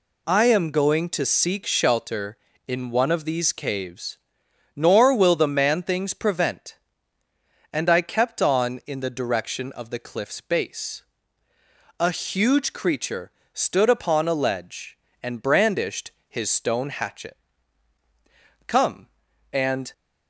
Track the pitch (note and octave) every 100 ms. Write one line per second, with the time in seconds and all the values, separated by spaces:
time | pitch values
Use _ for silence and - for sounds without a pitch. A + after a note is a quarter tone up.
0 | _ _ - F#3+ A#3+ G#3+ E3 D3 C#3+ D#3
1 | E3+ - C3+ - F3 G3 - - D3 A#2
2 | - A2 G2+ G#2+ _ _ - B2+ B2 A#2+
3 | C#3 E3 D3+ E3 E3 - C3+ G2+ F#2 F2
4 | - - _ _ _ _ _ - E3 G3+
5 | C4 B3 F#3 D#3+ D3 C#3+ C#3 D#3+ F3 F3+
6 | F#3+ - A3 F3 D3+ F2+ - - _ _
7 | _ _ _ _ _ _ _ D3+ E3 E3+
8 | F3 - A#3+ - D#3+ C3 B2 B2+ - C3+
9 | C3 B2 A#2+ A#2 - - C3 B2+ A#2 A#2+
10 | - A#2 G#2 - _ E3+ B2+ - - -
11 | _ _ _ _ _ _ _ _ _ _
12 | F3 - - F#3 A3 C#4 - - F#3 C#3
13 | - G2+ F2+ _ _ - - F#3 A3 A#3
14 | - D#3 D#3+ D#3+ B2 F#2+ F2 - - _
15 | _ _ B2 A#2+ C3+ D#3 A3 D#3+ G2 -
16 | - _ _ B2 G#2+ - - A#2 C#3 -
17 | G#2 - - _ _ _ _ _ _ _
18 | _ _ _ _ _ _ - A#3+ G#3+ G2+
19 | F#2+ _ _ _ _ C#3 C3 C3 C3 -
20 | _ _